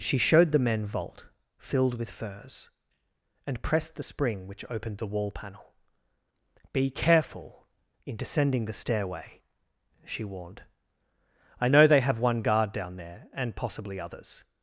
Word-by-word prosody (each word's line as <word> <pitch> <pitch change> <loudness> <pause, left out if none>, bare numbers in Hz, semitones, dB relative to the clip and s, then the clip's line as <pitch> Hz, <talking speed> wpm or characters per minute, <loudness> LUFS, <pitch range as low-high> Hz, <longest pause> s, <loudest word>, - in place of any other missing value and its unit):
She 135 - +1
showed 160 +6 +6
the 150 - +5
men 115 -5 0
vault 105 - -7 0.3
filled 130 -2 0
with 115 -1 -6
furs, 100 -3 -7 0.7
and 125 -4 -5
pressed 160 0 0
the - - -5
spring 110 -9 -2
which 100 +2 -11
opened 110 -3 -6
the 115 - -5
wall 105 0 -3
panel. 100 0 -14 1.0
"Be 135 0 +1
careful 160 +2 +1 0.4
in - - -7
descending 135 +1 +2
the 110 0 -6
stairway," 105 -5 -2 0.6
she - - -6
warned. 95 -4 -11 1.0
"I 125 - +2
know 145 +4 +9
they 150 -2 +7
have 135 -2 0
one 120 0 +1
guard 110 -1 +2
down 90 -3 -7
there 85 -1 -14
and 125 -4 -5
possibly 105 -5 -5
others." 85 -1 -7
115 Hz, 150 wpm, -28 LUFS, 100-135 Hz, 1.0 s, know